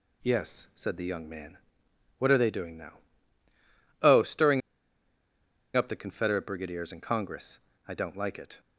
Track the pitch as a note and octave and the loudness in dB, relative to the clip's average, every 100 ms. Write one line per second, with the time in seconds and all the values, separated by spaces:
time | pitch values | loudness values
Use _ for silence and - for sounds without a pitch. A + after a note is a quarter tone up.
0 | _ _ A#2+ A#2 E2 - - - A2 F2 | _ _ 0 0 -2 -14 -18 -6 -6 -4
1 | F2+ E2+ D#2+ D#2+ D2+ - _ _ _ _ | -4 -6 -8 -12 -14 -18 _ _ _ _
2 | _ _ C3 C3+ A#2 G2+ E2+ E2 D#2 - | _ _ 4 4 4 0 -8 -10 -16 -18
3 | _ _ _ _ _ _ _ _ _ _ | _ _ _ _ _ _ _ _ _ _
4 | D3+ B2+ G2+ - D3+ C3+ _ _ _ _ | 6 8 6 2 4 4 _ _ _ _
5 | _ _ _ _ _ _ _ B2+ A#2+ G#2 | _ _ _ _ _ _ _ -2 0 -6
6 | G2+ - A2 G2+ - F#2+ F2+ F2 E2+ E2 | -8 -2 0 0 -2 -6 -6 -6 -8 -12
7 | - A2+ F2+ E2 - - _ _ - F#2 | -2 -2 -2 -8 -12 -16 _ _ -12 -6
8 | F2+ F#2+ G2+ F#2 C#2 - _ | -6 -4 -6 -6 -16 -20 _